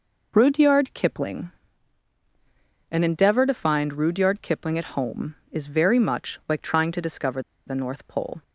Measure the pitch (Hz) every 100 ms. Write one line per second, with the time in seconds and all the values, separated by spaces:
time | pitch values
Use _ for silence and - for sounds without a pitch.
0 | _ _ _ 208 269 285 285 285 269 -
1 | 170 - 98 95 175 _ _ _ _ _
2 | _ _ _ _ _ _ _ _ _ 165
3 | 165 160 196 220 262 254 160 151 147 143
4 | 156 175 190 202 - 156 160 160 - -
5 | 123 - 147 - _ 156 143 147 175 247
6 | 180 120 - - - 156 - 160 160 175
7 | 165 - 135 131 - _ - 135 127 139
8 | - 117 - 165 _